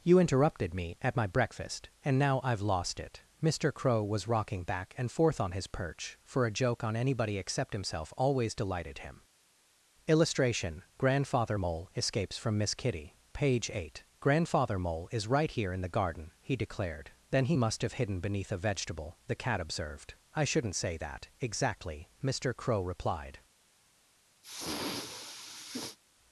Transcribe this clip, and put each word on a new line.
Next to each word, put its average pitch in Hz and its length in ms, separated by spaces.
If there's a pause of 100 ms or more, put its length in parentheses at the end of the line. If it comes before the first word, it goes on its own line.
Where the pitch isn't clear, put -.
"You 175 140
interrupted 139 560
me 87 260
at 127 160
my 113 120
breakfast - 640 (120)
and 135 140
now 135 260
I've 120 180
lost 95 380
it." - 220 (180)
Mister 156 320
Crow 117 320
was 104 240
rocking 107 360
back 92 340
and 123 140
forth 160 280
on 95 120
his 90 160
perch, - 560
for 127 240
a 110 40
joke 120 320
on 110 120
anybody 117 420
except - 360
himself 90 440
always 131 380
delighted 87 440
him. 65 220 (840)
Illustration: 127 760 (160)
Grandfather 131 600
Mole 87 400
Escapes 107 400
From 107 200
Miss 104 180
Kitty. 80 420 (160)
(Page 131 380
eight) - 340 (160)
"Grandfather 143 580
Mole 85 320
is 107 160
right 143 240
here 98 220
in 92 80
the 92 80
garden," 85 500
he - 160
declared. 90 560 (200)
"Then 131 160
he 160 100
must 117 260
have 120 120
hidden 98 260
beneath 101 320
a 101 60
vegetable," 85 680
the 143 100
cat 110 240
observed. 78 540 (220)
"I 151 80
shouldn't 120 320
say 82 220
that, - 320 (100)
exactly," 95 680 (140)
Mister 131 320
Crow 107 280
replied. 87 580 (3000)